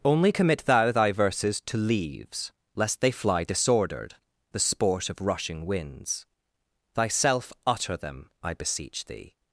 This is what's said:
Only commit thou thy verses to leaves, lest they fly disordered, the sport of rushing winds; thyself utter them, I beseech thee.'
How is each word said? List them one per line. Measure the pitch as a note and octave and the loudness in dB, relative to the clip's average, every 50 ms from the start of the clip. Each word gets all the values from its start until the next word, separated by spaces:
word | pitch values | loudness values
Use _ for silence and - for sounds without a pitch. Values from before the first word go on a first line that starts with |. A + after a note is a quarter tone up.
| - | 4
Only | C#3+ D3+ D#3+ F3 G#3 | 4 4 6 4 4
commit | G3 - F#3 D#3+ D#3 - - | 4 4 4 4 4 2 4
thou | - C3 A#2 A2+ A#2+ | 4 4 6 4 4
thy | A2+ A#2 A2 G#2 | 4 4 4 4
verses | G2 G#2+ G#2 G2 - - - G#2 G#2 - | 4 4 2 2 2 0 -2 -2 -2 -2
to | _ - - | _ -4 -2
leaves, | A2+ G#2+ A2 A#2 G#2 E2+ D2+ C2+ G1+ A1+ _ - - - - _ _ _ _ _ | -2 2 2 2 0 0 -4 -8 -12 -16 _ -12 -12 -12 -12 _ _ _ _ _
lest | - A2 G#2+ - _ | -2 -2 -2 0 _
they | - C3 | 0 0
fly | B2 - - G#2 F#2 E2+ E2+ | 0 0 0 0 2 2 0
disordered, | - F#2+ - - - B2 A2+ G2 E2 - A#1+ A1 - - _ _ _ _ _ _ _ - | -2 -2 -2 2 2 4 2 2 -2 -4 -10 -12 -14 -16 _ _ _ _ _ _ _ -4
the | G#2 | -2
sport | - - - _ A2+ F#2+ F#2 F#2 - - | -2 -2 0 _ 2 2 2 0 -4 -8
of | F#2+ - | -8 -4
rushing | F#2+ G2 F#2 F2 - - E2 D#2 E2 | -2 -2 -2 -2 -4 -8 -8 -8 -4
winds; | F2 G2 F#2 D#2 C#2+ C2+ - - - - - - _ _ _ _ _ _ _ _ _ _ _ _ _ _ | -4 -4 -4 -4 -8 -14 -14 -10 -10 -10 -10 -10 _ _ _ _ _ _ _ _ _ _ _ _ _ _
thyself | - A2+ A2 - - - C#3+ C3 B2+ A#2+ - - _ _ | -2 -2 0 0 0 2 2 2 0 -2 -8 -20 _ _
utter | C3 A#2+ - - - F2+ | -2 -2 -2 -4 -6 -6
them, | E2 - D2 C2+ C2+ D2 _ _ _ - | -6 -8 -10 -10 -12 -18 _ _ _ -8
I | E2+ E2+ | -8 -8
beseech | _ D2+ - - - D2+ - - - - | _ -6 -6 -6 -6 -10 -10 -12 -12 -12
thee.' | - - G#1 - - _ _ _ _ | -12 -14 -16 -16 -20 _ _ _ _